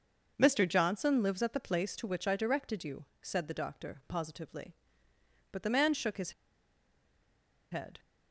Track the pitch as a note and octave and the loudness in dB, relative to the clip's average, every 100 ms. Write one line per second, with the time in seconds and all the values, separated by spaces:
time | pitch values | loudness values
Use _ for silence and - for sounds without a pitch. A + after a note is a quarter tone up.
0 | _ _ _ - C4+ - F#3 F#3+ E3+ G#3 | _ _ _ 4 6 6 4 4 2 2
1 | D4 C4+ G3 F#3 A#3 B3+ - E3+ G3 - | 2 2 2 0 -2 -4 -2 -2 -2 -6
2 | G3 F3+ - G3 A3 C#4 - G3+ D3+ C3+ | -4 -2 0 0 0 0 -2 -6 -6 -10
3 | - _ - F3+ D3+ D#3 C#3+ - - C#3 | -14 _ -4 -4 -2 -6 -6 -6 -10 -10
4 | _ F3 D#3 - D#3+ D3 - - _ _ | _ -4 -4 -8 -10 -10 -12 -18 _ _
5 | _ _ _ _ _ F#3+ G#3+ B3+ D#4 D4+ | _ _ _ _ _ -4 0 4 4 2
6 | A3+ - F3+ - _ _ _ _ _ _ | -2 -4 -8 -8 _ _ _ _ _ _
7 | _ _ _ _ _ _ _ E3 F#2+ - | _ _ _ _ _ _ _ -8 -8 -16
8 | _ _ _ | _ _ _